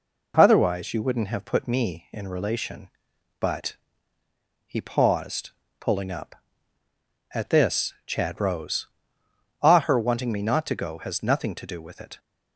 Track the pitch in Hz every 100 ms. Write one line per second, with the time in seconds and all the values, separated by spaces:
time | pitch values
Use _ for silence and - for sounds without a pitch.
0 | _ _ _ 156 202 196 92 90 98 113
1 | 127 123 98 107 - 113 - 123 110 85
2 | _ - 98 92 101 117 - - 95 _
3 | _ _ _ _ 92 78 - - _ _
4 | _ _ _ _ _ _ _ 113 - -
5 | 120 85 80 - - _ _ _ - 98
6 | 95 82 73 - _ _ _ _ _ _
7 | _ _ _ 117 104 160 107 - - _
8 | - - 85 87 98 85 80 - - _
9 | _ _ _ _ _ _ 147 175 - 127
10 | 113 117 123 104 104 139 - 107 85 82
11 | - 90 107 143 113 90 92 87 80 -
12 | 80 - _ _ _